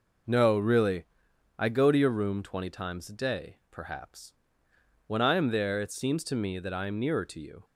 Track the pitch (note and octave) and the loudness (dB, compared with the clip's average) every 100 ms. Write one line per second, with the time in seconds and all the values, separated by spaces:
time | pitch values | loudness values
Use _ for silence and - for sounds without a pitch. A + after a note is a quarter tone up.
0 | _ _ - A#2+ A#2 G#2 G#2+ A#2+ G#2+ F2+ | _ _ -2 4 6 4 4 4 4 0
1 | - _ _ _ _ - A2+ A#2 C#3 C#3+ | -8 _ _ _ _ -4 -2 4 6 6
2 | C#3 A2 G2+ G2 G2 F#2 F#2 - F#2 F2+ | 4 2 0 -2 -4 -6 -6 -6 -8 -8
3 | - G#2 C3 G2+ C#2+ - _ - E2 D2 | -12 -6 -4 -4 -8 -20 _ -14 -10 -12
4 | - - - _ _ _ _ _ _ _ | -12 -20 -20 _ _ _ _ _ _ _
5 | - A2 B2 F3+ C#3 A2 G2+ G2+ G#2 - | -6 0 2 2 2 2 0 -2 -4 -4
6 | C3 D#3+ - B2+ G2 F#2 F#2 F#2 G2 G#2 | -2 -2 -2 -4 -2 -4 -6 -6 -4 -4
7 | C3+ C#3+ E2+ E2 D2 - - | -2 -2 -4 -10 -14 -16 -20